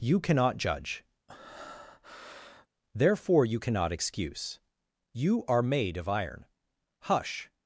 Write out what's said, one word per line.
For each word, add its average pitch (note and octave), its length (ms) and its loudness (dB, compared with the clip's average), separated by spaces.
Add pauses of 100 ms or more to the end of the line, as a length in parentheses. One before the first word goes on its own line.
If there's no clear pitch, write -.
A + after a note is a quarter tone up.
You C#3+ 160 4
cannot C3 380 2
judge; - 480 -4 (1900)
therefore E3 500 4
you A2+ 160 2
cannot F#2+ 320 0
excuse. - 680 -6 (560)
You F#3+ 340 0
are A#2+ 140 4
made A#2+ 340 0
of F2 100 -4
iron" F#2+ 380 -4 (600)
"Hush!" - 440 -2 (160)